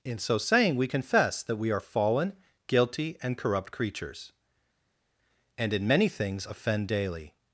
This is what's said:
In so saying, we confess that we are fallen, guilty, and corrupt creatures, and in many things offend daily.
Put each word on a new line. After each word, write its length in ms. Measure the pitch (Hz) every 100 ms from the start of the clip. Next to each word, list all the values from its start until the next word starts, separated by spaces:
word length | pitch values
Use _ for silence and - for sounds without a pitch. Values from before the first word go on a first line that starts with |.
In 140 | 131 113
so 220 | - 110
saying, 380 | - 233 214 127
we 100 |
confess 580 | 131 139 - 226 120 -
that 140 | - 110
we 160 | 113
are 80 | 101
fallen, 540 | - 113 104 123 185 - _ _ -
guilty, 480 | 123 123 - 156 -
and 160 | 127 123
corrupt 360 | 120 98 92
creatures, 600 | - 110 - 76 - - _ _ _ _ _ _ _ _ _ _ _ _ -
and 140 | 113
in 140 | 104 104
many 200 | 147 208
things 400 | - 98 98
offend 420 | - - - 107 101
daily. 480 | 104 98 82 78 _ _